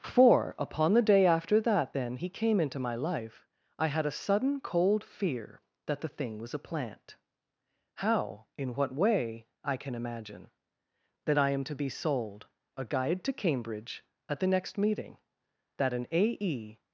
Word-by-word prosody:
For, 250 Hz, -1 st, +6 dB
upon 155 Hz, +5 st, +1 dB
the 235 Hz, -, +7 dB
day 200 Hz, -4 st, +7 dB
after 170 Hz, +5 st, +4 dB
that 205 Hz, -, +1 dB
then 125 Hz, -2 st, -3 dB
he 180 Hz, +8 st, -5 dB
came 220 Hz, +1 st, +2 dB
into 140 Hz, -4 st, -1 dB
my 120 Hz, -2 st, -2 dB
life, 125 Hz, -5 st, -5 dB, 0.3 s
I 160 Hz, -, +2 dB
had 155 Hz, +1 st, -1 dB
a 150 Hz, -, 0 dB
sudden 260 Hz, -, +1 dB
cold 195 Hz, +1 st, +2 dB
fear 130 Hz, -, -5 dB, 0.3 s
that 145 Hz, -1 st, -2 dB
the 160 Hz, -, -4 dB
thing 125 Hz, -7 st, -6 dB
was 115 Hz, +4 st, -10 dB
a -, -, -1 dB
plant. 140 Hz, -6 st, -8 dB, 0.8 s
How, 110 Hz, +1 st, -1 dB
in 130 Hz, -3 st, -4 dB
what 140 Hz, 0 st, -1 dB
way, 130 Hz, -, +1 dB, 0.2 s
I 140 Hz, -, 0 dB
can 135 Hz, 0 st, -7 dB
imagine. 115 Hz, -3 st, -8 dB, 0.8 s
That 150 Hz, -1 st, +3 dB
I 140 Hz, -1 st, +5 dB
am 135 Hz, 0 st, -1 dB
to 150 Hz, -, -6 dB
be 140 Hz, -1 st, -3 dB
sold 115 Hz, -9 st, -3 dB, 0.3 s
a 135 Hz, -, -5 dB
Guide 135 Hz, +8 st, -1 dB
to 270 Hz, -, 0 dB
Cambridge 120 Hz, -, -3 dB, 0.2 s
at 145 Hz, -, -4 dB
the 185 Hz, -, +2 dB
next 185 Hz, +2 st, 0 dB
meeting; 210 Hz, +1 st, -1 dB, 0.6 s
that 130 Hz, -2 st, +1 dB
an 125 Hz, 0 st, -3 dB
A. 205 Hz, +8 st, +3 dB
E. 115 Hz, -, -4 dB
145 Hz, 175 wpm, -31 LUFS, 125-185 Hz, 0.8 s, the